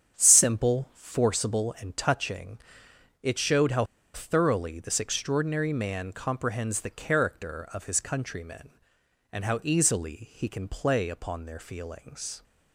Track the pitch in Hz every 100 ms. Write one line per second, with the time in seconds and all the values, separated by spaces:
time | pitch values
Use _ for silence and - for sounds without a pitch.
0 | _ - - - 123 113 123 123 131 -
1 | - - 117 - 110 107 110 - 95 -
2 | - 135 - 92 90 110 - - - -
3 | _ _ 135 120 - 147 147 123 113 _
4 | _ - - 160 165 104 85 80 - -
5 | - - - 143 156 151 156 143 101 95
6 | 92 - - 131 127 110 113 104 - -
7 | - 156 120 - 85 78 85 101 - 92
8 | - 135 123 90 82 - - _ _ _
9 | _ _ _ 101 101 117 - 165 156 101
10 | 80 76 113 - 117 - 95 - 139 127
11 | 85 85 - 85 80 80 - 87 85 85
12 | - - - - _ _ _